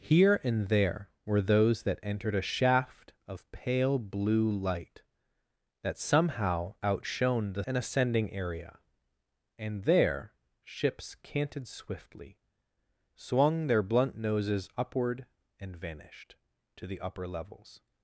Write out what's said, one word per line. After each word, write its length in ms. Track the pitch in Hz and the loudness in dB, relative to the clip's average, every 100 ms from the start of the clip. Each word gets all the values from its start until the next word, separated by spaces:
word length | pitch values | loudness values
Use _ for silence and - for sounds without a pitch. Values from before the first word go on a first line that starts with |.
Here 380 | - 160 196 202 | 4 6 6 4
and 240 | 127 113 95 | 2 0 2
there 440 | 104 95 98 101 _ | 2 2 0 -12 _
were 160 | - 104 | 0 0
those 420 | 98 107 113 113 | 4 4 6 4
that 160 | - 90 | -2 -4
entered 320 | 104 104 110 | -4 -4 -2
a 80 | 98 | -2
shaft 720 | - - 127 127 131 - - _ - | -4 0 4 2 0 -16 -20 _ -14
of 220 | 98 _ | -14 _
pale 480 | - - 127 131 139 | -10 -4 0 0 0
blue 500 | 104 98 101 110 110 | -4 -2 2 2 2
light 540 | 104 95 90 - - _ _ _ _ _ _ _ _ | 0 -2 -4 -8 -20 _ _ _ _ _ _ _ _
that 160 | - 113 | -6 -6
somehow 760 | - 147 170 110 98 87 87 - | 2 2 2 -2 -2 -2 -4 -4
outshone 720 | 104 98 - - 127 120 104 | -2 -2 -4 -2 0 0 -2
the 100 | 95 | -4
an 120 | 98 131 | -4 -4
ascending 560 | - 135 123 117 110 | -2 0 2 2 0
area, 480 | 98 90 82 82 - _ _ _ _ _ _ _ - | -4 -4 -6 -10 -20 _ _ _ _ _ _ _ -10
and 280 | 107 104 | -6 -2
there 480 | 104 180 95 69 104 _ _ _ | 2 4 4 0 -8 _ _ _
ships 540 | - - 139 - - | -20 -2 -2 -2 -18
canted 540 | - - 143 143 143 123 | -18 -8 -4 -4 -6 -12
swiftly, 680 | - - 95 - - - - _ _ _ _ _ _ _ | -16 -10 -10 -10 -18 -18 -20 _ _ _ _ _ _ _
swung 540 | _ - 123 147 165 156 | _ -2 4 4 2 2
their 140 | 113 | 2
blunt 340 | 95 117 131 - | 4 2 2 -2
noses 520 | 110 107 104 101 92 - | -2 0 0 -2 -4 -6
upward, 500 | - 135 123 120 123 _ _ _ | -4 -2 -2 -4 -12 _ _ _
and 160 | 98 85 | -12 -8
vanished, 580 | 90 78 - - - - _ _ _ | -10 -10 -16 -20 -20 -20 _ _ _
to 120 | - 92 | -14 -10
the 120 | 92 | -6
upper 300 | 92 - 90 | -8 -6 -6
levels. 520 | 87 87 - - - _ _ | -6 -8 -16 -20 -20 _ _